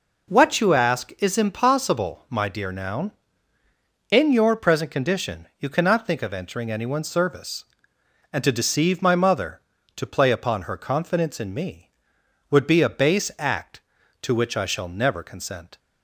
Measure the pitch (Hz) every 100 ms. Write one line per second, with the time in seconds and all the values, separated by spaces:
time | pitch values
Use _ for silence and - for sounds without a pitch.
0 | _ _ _ 196 302 - 208 143 120 127
1 | - - 196 226 208 - 247 269 - 131
2 | 90 76 _ 113 104 104 98 92 95 110
3 | 202 _ _ _ _ _ _ _ _ _
4 | _ 226 311 240 220 220 175 160 156 147
5 | 131 190 - 82 85 _ 139 - 175 226
6 | - 165 104 98 92 120 113 110 117 147
7 | 156 175 175 90 - - _ _ _ _
8 | _ _ _ 147 143 117 - - 165 180
9 | 185 180 190 156 85 - _ _ _ -
10 | - - 135 113 123 107 87 95 - 139
11 | 165 175 160 - 101 104 175 87 _ _
12 | _ _ _ _ _ 143 139 165 131 -
13 | 139 196 - - 143 95 - - _ _
14 | _ _ - 117 117 110 95 - 90 92
15 | 135 90 - 92 - 92 85 - _ _